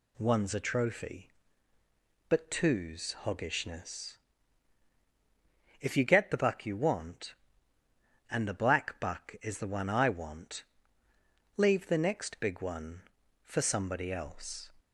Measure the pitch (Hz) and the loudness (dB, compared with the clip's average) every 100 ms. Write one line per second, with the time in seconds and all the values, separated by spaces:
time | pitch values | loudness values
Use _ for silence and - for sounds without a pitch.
0 | _ - 110 113 98 104 - 123 120 - | _ -2 2 4 2 -2 0 0 0 -4
1 | - 95 - _ _ _ _ _ _ _ | -10 -12 -16 _ _ _ _ _ _ _
2 | _ _ _ 160 - - 170 107 85 80 | _ _ _ 2 2 2 4 4 0 -8
3 | - - 110 92 82 - 90 82 - - | -8 -4 -4 -4 -4 -4 -6 -8 -10 -12
4 | - - _ _ _ _ _ _ _ _ | -14 -16 _ _ _ _ _ _ _ _
5 | _ _ _ _ _ _ _ _ 135 - | _ _ _ _ _ _ _ _ -2 2
6 | 123 185 196 139 123 - 110 101 156 101 | 6 6 6 0 0 0 -6 0 0 0
7 | 80 87 - - _ _ _ _ _ _ | -6 -12 -16 -16 _ _ _ _ _ _
8 | _ _ _ 113 104 95 113 143 - - | _ _ _ -2 -2 2 4 4 2 -4
9 | 92 87 - - 107 104 104 101 95 110 | -4 -4 -10 -10 -8 -6 -6 -2 0 2
10 | 131 87 78 78 92 - - _ _ _ | 2 0 -8 -10 -12 -14 -16 _ _ _
11 | _ _ _ _ _ - 202 190 - 165 | _ _ _ _ _ 4 4 4 2 2
12 | 170 208 - - 107 87 92 82 80 87 | 2 0 -10 -2 -2 -2 -6 -6 -8 -12
13 | - _ _ _ - - - 110 95 90 | -18 _ _ _ -4 0 0 0 -2 -2
14 | 90 92 78 - - - - - _ | -2 -4 -6 -10 -12 -12 -14 -20 _